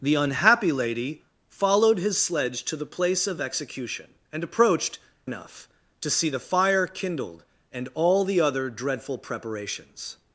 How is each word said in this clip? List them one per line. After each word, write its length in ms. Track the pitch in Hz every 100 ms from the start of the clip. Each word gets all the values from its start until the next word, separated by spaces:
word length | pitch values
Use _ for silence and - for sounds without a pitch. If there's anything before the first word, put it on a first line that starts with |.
The 140 | 135
unhappy 560 | 147 143 135 185 233 185
lady 520 | 135 120 117 127 156 _ _ _
followed 520 | - 196 202 220 208
his 200 | 196 185
sledge 440 | - 165 127 123
to 120 | -
the 120 | 151 147
place 400 | - 180 185 202
of 120 | 165
execution, 760 | 131 - 143 - 120 - 80 _ _
and 120 | 156
approached 540 | 165 - 233 165 - - _ _
enough 440 | - 107 85 - - _ _ _
to 80 | 151
see 200 | - 160
the 100 | 135
fire 460 | - 180 190 190 180
kindled 580 | - 185 160 101 82 _ _ _
and 160 | 127 127
all 300 | 156 170 190
the 160 | 190 185
other 300 | 151 135 131
dreadful 480 | 110 135 131 - 127
preparations. 1000 | - 117 113 107 104 - - - - - _